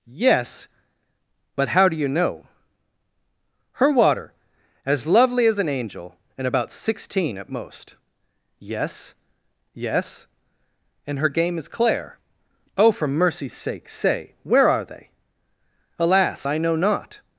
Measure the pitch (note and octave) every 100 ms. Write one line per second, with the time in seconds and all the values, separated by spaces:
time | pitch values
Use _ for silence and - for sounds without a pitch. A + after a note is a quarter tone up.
0 | - C#3 B3 D3 A#2+ - - _ _ _
1 | _ _ _ _ _ - C#3 E3 F#3+ D#3+
2 | C#3 D3 D#3 D#2+ - _ _ _ _ _
3 | _ _ _ _ _ _ _ - D4 C4+
4 | E3+ A2 D#2+ _ _ _ _ _ - C#3+
5 | C3 G#3 B3+ B3 A3+ G3+ E3+ C3+ A2 F#2+
6 | F2+ _ _ - B2+ B2+ A#2 - - A3
7 | - G3 D#3+ F#2+ G2+ B2+ F#2 - - _
8 | _ _ _ _ _ _ G#2 G#2+ D#3 -
9 | - _ _ _ _ _ _ - A#2 C#3+
10 | - - - _ _ _ _ _ _ _
11 | - C#3 D3+ - E3+ E3+ C#3+ - A#3 A2+
12 | D2 - _ _ _ _ _ - A3+ G#3+
13 | C#3+ C#3+ F3+ - C3 - C#3 G2 - -
14 | F#3+ G#2 D#2 _ C#3+ B3+ A3+ B2 G2 E2
15 | - _ _ _ _ _ _ _ _ -
16 | E3+ F#3+ D#3 - C#3 D#3 E3 D#3+ F#3+ E3
17 | - - _